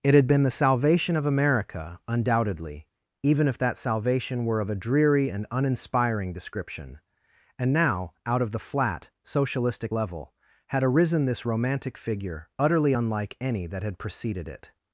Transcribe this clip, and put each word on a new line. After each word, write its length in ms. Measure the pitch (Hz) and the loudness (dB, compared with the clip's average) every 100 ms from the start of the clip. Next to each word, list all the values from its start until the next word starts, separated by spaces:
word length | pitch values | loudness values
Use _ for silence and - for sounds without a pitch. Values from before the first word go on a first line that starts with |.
It 120 | 143 | 8
had 100 | 143 | 6
been 160 | 127 143 | 6 4
the 100 | 139 | 4
salvation 640 | - 139 127 147 170 - | 2 2 4 4 2 2
of 120 | 165 143 | 0 0
America, 720 | 139 143 127 - 85 80 90 - | 2 2 2 -2 -8 -10 -12 -4
undoubtedly, 800 | 117 117 117 107 82 80 73 - _ _ _ | 0 2 2 0 -4 -8 -12 -16 _ _ _
even 260 | 139 147 147 | 0 2 2
if 120 | 123 | 2
that 180 | 123 - | -2 -2
salvation 680 | 127 113 113 127 - 123 | -2 0 0 0 -2 -4
were 140 | 117 110 | 0 0
of 80 | 101 | -2
a 80 | |
dreary 540 | 101 110 143 151 143 135 | -4 0 2 4 4 2
and 160 | 98 - | -4 -4
uninspiring 840 | 127 135 123 - 123 120 107 95 | -2 0 -2 -2 0 0 0 -4
description; 640 | 85 - 107 - - 67 67 _ _ _ _ _ - | -6 -8 -8 -8 -12 -14 -16 _ _ _ _ _ -4
and 120 | 127 | 0
now 420 | 151 160 92 90 _ | 2 2 0 -4 _
out 160 | 117 123 | -4 -2
of 80 | 117 | 0
the 160 | 107 | -4
flat 460 | - 139 120 80 - _ | -6 -2 -2 -4 -12 _
socialistic 720 | - 147 139 131 120 - 113 | -4 -2 0 0 -2 -2 -4
level 440 | 113 104 85 - _ _ _ _ | -2 -4 -6 -12 _ _ _ _
had 160 | 135 | 0
arisen 420 | 131 139 170 160 | 2 4 2 2
this 220 | 131 120 120 | 0 -2 -2
romantic 500 | 113 127 135 131 - | -2 0 -2 -6 -8
figure 500 | - 104 101 78 - - | -6 -4 -4 -8 -12 -2
utterly 340 | 151 170 147 | 2 4 4
unlike 460 | 123 113 107 104 - | 2 0 -2 -4 -6
any 280 | 131 110 87 | -4 -4 -4
that 160 | 95 | -6
had 140 | 104 92 | -6 -6
preceded 520 | 104 - 117 92 78 | -8 -6 -6 -6 -8
it... 240 | 71 - _ _ | -12 -18 _ _